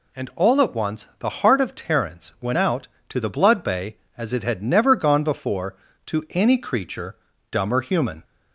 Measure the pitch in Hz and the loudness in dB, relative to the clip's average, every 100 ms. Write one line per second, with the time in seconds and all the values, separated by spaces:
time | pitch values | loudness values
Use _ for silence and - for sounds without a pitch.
0 | _ - 131 - 196 277 262 120 104 107 | _ -12 -10 0 2 4 2 0 -2 -4
1 | - _ 110 - 208 262 262 - - 151 | -12 _ -6 2 4 4 2 -6 -2 -2
2 | 85 87 - _ 120 143 185 127 - _ | -2 -8 -18 _ -4 0 0 -2 -8 _
3 | _ 127 107 131 196 220 - 90 98 - | _ -4 -4 2 4 4 0 -4 -6 -10
4 | _ - 113 120 113 98 110 180 247 269 | _ -12 -4 -2 -2 -4 2 2 4 2
5 | 151 147 151 151 123 98 95 - _ _ | 2 2 0 -2 -2 -2 -4 -8 _ _
6 | - 160 156 175 220 254 - 113 87 - | -4 -4 -2 0 2 2 0 -4 -4 -8
7 | 90 - _ _ _ 110 98 127 - 180 | -10 -12 _ _ _ -2 0 0 0 -2
8 | 120 80 - _ _ | 0 -4 -18 _ _